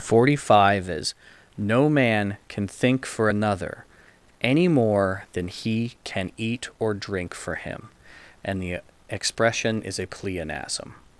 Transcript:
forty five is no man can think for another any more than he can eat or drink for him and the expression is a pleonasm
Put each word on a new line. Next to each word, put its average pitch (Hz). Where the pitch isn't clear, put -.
forty 127
five 101
is 78
no 117
man 110
can 101
think 127
for 110
another 104
any 151
more 104
than 90
he 113
can 92
eat 113
or 110
drink 98
for -
him -
and 95
the 90
expression 113
is 95
a 92
pleonasm 80